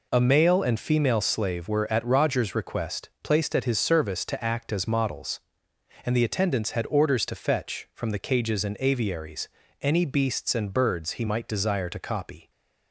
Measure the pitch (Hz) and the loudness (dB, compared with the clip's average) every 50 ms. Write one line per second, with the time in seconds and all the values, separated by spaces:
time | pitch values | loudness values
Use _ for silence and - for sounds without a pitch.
0 | _ _ - 123 123 123 135 147 165 170 180 190 190 127 117 107 - - 151 156 | _ _ 2 4 4 6 6 6 6 6 4 4 2 2 0 0 2 2 2 4
1 | 147 131 117 110 - - - - 107 95 90 87 85 - 107 107 107 - 107 113 | 4 4 2 2 0 0 -2 0 0 0 -2 -2 -2 -2 0 0 0 0 0 -2
2 | 113 120 127 135 156 156 - 127 117 101 - 117 - - - 98 82 80 - - | 2 2 2 2 2 2 2 0 0 0 0 -4 -4 -2 -4 -4 -4 -4 -6 -10
3 | - - _ _ - - 151 160 160 - - 135 - 127 113 - - - 165 165 | -10 -14 _ _ -2 0 2 2 2 0 -2 0 0 0 0 0 2 2 2 2
4 | 127 101 92 - - - - - 117 113 113 113 _ - 107 95 - - 110 113 | 2 0 -4 -4 -4 -6 -6 -4 -2 -2 -2 -4 _ -4 -4 -2 -2 0 0 0
5 | 113 101 78 71 71 - - - _ _ _ _ _ _ _ _ _ _ - - | 0 0 -4 -8 -8 -10 -10 -10 _ _ _ _ _ _ _ _ _ _ -20 -8
6 | - 123 123 123 117 110 - - 190 185 139 117 107 - - 117 110 - 143 147 | -4 0 2 2 2 2 2 0 0 2 2 0 0 -2 -2 -4 -2 2 4 4
7 | 156 143 135 113 - - - - - - 131 95 - - - - - _ _ - | 4 4 2 0 0 -4 -6 -4 0 0 0 0 -2 -6 -10 -12 -12 _ _ -4
8 | - 113 104 98 - - 131 123 117 113 110 101 104 101 104 - 131 135 135 123 | -2 -2 -2 -2 -2 0 0 0 2 0 -2 0 0 -2 -2 0 0 0 2 2
9 | 113 101 87 82 78 78 78 - - - _ _ _ _ _ _ - 143 156 175 | 0 -2 -2 -4 -6 -10 -10 -10 -12 -12 _ _ _ _ _ _ -2 0 2 2
10 | 180 143 - 139 135 131 - - - - - 117 104 98 95 127 131 113 92 85 | 0 2 2 0 0 0 -2 -4 -6 -2 -2 -2 -2 0 0 0 0 2 0 -2
11 | 80 - - - 117 104 104 117 110 - 110 101 92 107 101 101 92 87 - 92 | -6 -8 -6 -4 -2 -2 -2 -4 -2 -4 -4 -2 0 0 0 0 -2 -4 -6 -8
12 | - - 113 98 - - 80 82 - _ _ _ _ _ _ _ _ _ | -6 -4 -4 -4 -4 -8 -14 -16 -18 _ _ _ _ _ _ _ _ _